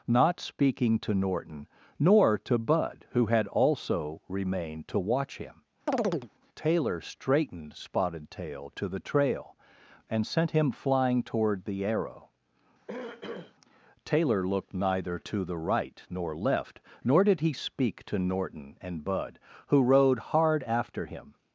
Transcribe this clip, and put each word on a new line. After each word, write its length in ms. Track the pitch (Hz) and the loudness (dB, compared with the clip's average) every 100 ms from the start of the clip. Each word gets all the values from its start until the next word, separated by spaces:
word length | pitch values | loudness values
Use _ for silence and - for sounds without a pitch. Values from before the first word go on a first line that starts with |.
| - | 4
Not 320 | 120 156 - | 4 4 2
speaking 580 | - - 139 - 120 113 | -10 2 2 4 2 2
to 140 | - | 2
Norton, 540 | 98 95 90 - 76 76 _ - _ | 0 2 -2 -4 -12 -14 _ -20 _
nor 380 | 156 214 135 107 | 6 6 6 2
to 180 | - 120 | 0 0
Bud, 480 | 113 160 - - - | 2 0 0 -8 -2
who 160 | 123 110 | 0 4
had 200 | 113 104 | 2 2
also 720 | 107 139 151 - 95 76 80 _ | 2 2 0 -2 -2 -2 -8 _
remained 600 | 98 92 95 80 78 - | -4 -2 -2 -4 -8 -4
to 120 | 107 | -2
watch 380 | 92 131 135 - | 0 -2 -4 -10
him, 260 | 76 - _ _ - 262 202 160 117 _ _ | -14 -14 _ _ -2 0 0 -2 -6 _ _
Taylor 460 | - 151 170 120 85 | -4 0 2 0 -4
straightened 760 | - - - 143 143 90 76 | -8 -8 2 2 2 -8 -12
Spotted 560 | - - 110 90 82 76 | -14 -6 -2 -2 -4 -12
Tail 400 | - 85 71 71 | -10 -8 -8 -12
to 140 | - 98 | -6 -6
the 120 | 92 | -6
trail 560 | - 143 139 120 - _ _ _ - - _ | 0 2 2 0 -6 _ _ _ -20 -20 _
and 180 | 113 107 | -4 0
sent 240 | - 165 | 0 2
him 200 | 156 151 | 2 0
flying 520 | 113 135 131 127 123 | 0 0 2 2 0
toward 420 | 117 117 110 98 | 0 0 0 0
the 200 | 98 98 | -4 -4
Arrow. 440 | 98 110 69 - - _ _ _ _ _ - 247 233 - - 202 - _ _ _ _ _ | -2 -2 -4 -10 -20 _ _ _ _ _ -14 -12 -12 -12 -12 -12 -14 _ _ _ _ _
Taylor 420 | - 151 156 101 92 | -2 0 2 2 2
looked 260 | 98 - | -2 -4
neither 460 | 92 95 95 90 87 | -2 0 0 -2 -8
to 240 | - 104 | -4 -4
the 140 | 90 85 | -4 -4
right 440 | 82 113 67 - - | -2 -2 -4 -14 -10
nor 260 | 90 85 | -6 -4
left, 440 | 78 117 113 - - - - | -2 -2 -2 -4 -18 -20 -6
nor 220 | 117 147 | 2 4
did 160 | 202 185 | 4 2
he 120 | 160 | 0
speak 520 | 139 - - 123 - | -4 -12 -2 -2 -2
to 120 | - 98 | -6 -2
Norton 600 | 92 92 92 78 69 - | 0 -2 -4 -8 -16 -12
and 220 | 104 85 | -10 -8
Bud, 340 | 80 92 67 - - - _ | -4 -4 -4 -12 -20 -20 _
who 160 | 143 | 2
rode 360 | 123 135 135 127 | 6 6 6 2
hard 440 | - 160 160 156 | 0 0 2 0
after 440 | 127 117 - - 80 | 0 -2 -2 -6 -8
him. 300 | - 120 _ _ | -10 -14 _ _